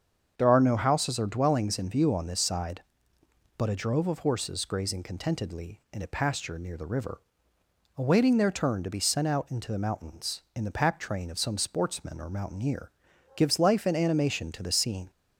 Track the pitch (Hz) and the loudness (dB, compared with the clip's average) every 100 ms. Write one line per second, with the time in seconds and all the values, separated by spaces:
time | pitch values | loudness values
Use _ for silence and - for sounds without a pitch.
0 | _ _ _ - 123 123 131 117 127 151 | _ _ _ 2 8 8 8 4 4 2
1 | - 123 104 110 143 139 104 - 92 127 | 0 -2 -2 2 2 2 0 -2 -2 2
2 | 156 95 85 90 - 90 85 87 _ _ | 2 2 -2 -2 -2 -2 -4 -8 _ _
3 | _ _ _ _ _ - 107 98 113 135 | _ _ _ _ _ -4 -2 0 0 0
4 | 180 156 151 117 - 92 - 98 95 92 | 0 0 0 0 -4 -8 -4 -4 -2 -6
5 | - 90 - 160 92 85 85 - _ 110 | -8 -6 -4 -2 -4 -8 -10 -14 _ -10
6 | 95 - 143 135 - 82 90 82 78 127 | -8 -2 -2 -2 -8 -8 -8 -8 -4 -4
7 | - - _ _ _ _ _ _ _ - | -4 -12 _ _ _ _ _ _ _ -4
8 | 127 190 254 233 202 190 143 104 90 101 | 4 6 6 4 2 2 0 0 -2 -2
9 | - - 151 143 - 123 - 104 101 - | -2 0 0 0 -2 -6 -4 -2 -2 -2
10 | 82 80 - - _ 127 104 - 151 - | -8 -10 -8 -10 _ -6 -4 0 0 0
11 | - 101 85 85 - 101 - - 87 - | -6 -6 -6 -4 -4 -2 -4 -2 -2 -4
12 | - 82 82 98 101 95 135 127 - _ | -10 -10 -8 -6 -6 -4 -4 -4 -8 _
13 | _ _ _ - 156 143 175 220 190 160 | _ _ _ 2 2 6 4 4 2 2
14 | 165 156 143 - 82 - 92 - 123 95 | 2 4 2 0 -6 -8 -2 0 0 -4
15 | 92 _ _ | -10 _ _